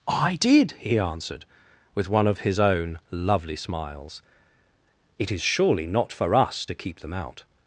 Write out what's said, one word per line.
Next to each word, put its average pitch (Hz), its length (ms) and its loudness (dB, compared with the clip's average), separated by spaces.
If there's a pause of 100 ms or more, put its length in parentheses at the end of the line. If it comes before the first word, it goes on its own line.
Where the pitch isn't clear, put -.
"I 160 280 0
did," 247 440 4
he 110 180 0
answered, 82 480 -4 (480)
with 98 160 -2
one 104 180 4
of 104 120 2
his 98 200 0
own 85 400 2 (120)
lovely 87 440 0
smiles. 76 680 -10 (960)
"It 98 140 -2
is 87 100 -4
surely 117 440 2
not 104 260 -2
for 92 220 0
us - 320 2
to 90 120 -8
keep - 240 -10
them 78 140 -10
out. 82 300 -10 (220)